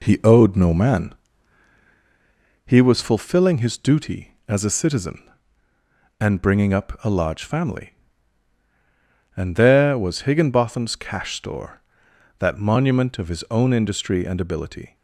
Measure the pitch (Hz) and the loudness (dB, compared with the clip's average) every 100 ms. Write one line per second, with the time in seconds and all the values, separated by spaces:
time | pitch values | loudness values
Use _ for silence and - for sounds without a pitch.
0 | - 101 110 117 110 95 87 82 120 104 | 0 2 6 6 6 4 2 2 0 0
1 | 62 - _ _ _ _ _ _ _ _ | -4 -14 _ _ _ _ _ _ _ _
2 | _ _ _ _ _ _ - 123 127 117 | _ _ _ _ _ _ 2 4 6 2
3 | - 113 - 175 185 151 117 - - 151 | 0 -4 0 0 2 0 -4 -2 0 0
4 | - 92 - _ - 104 104 - 165 139 | -2 -12 -12 _ -6 -4 -2 -2 -2 -4
5 | 82 - _ _ _ _ _ _ _ _ | -6 -14 _ _ _ _ _ _ _ _
6 | _ _ 107 95 98 101 101 95 - - | _ _ -2 2 2 2 2 0 -2 -8
7 | 113 95 80 76 - 151 165 107 - _ | -4 -2 -2 -6 -8 -6 -6 -8 -14 _
8 | _ _ _ _ _ _ _ _ _ _ | _ _ _ _ _ _ _ _ _ _
9 | _ _ _ - 92 87 120 139 143 131 | _ _ _ -8 -6 2 4 6 2 -2
10 | 90 - - 147 156 123 117 127 117 - | -4 -4 -2 0 2 0 0 -4 -8 -8
11 | - 98 - - 95 71 50 - _ _ | -10 -10 -10 -12 -10 -12 -14 -20 _ _
12 | _ _ _ _ 90 80 104 113 135 127 | _ _ _ _ -4 -2 -2 0 2 0
13 | 127 117 85 85 - 113 127 120 104 101 | -2 -6 -8 -8 -4 -2 0 0 -2 -4
14 | - 92 87 90 85 80 78 - - _ | -4 -4 -2 -6 -6 -6 -8 -14 -20 _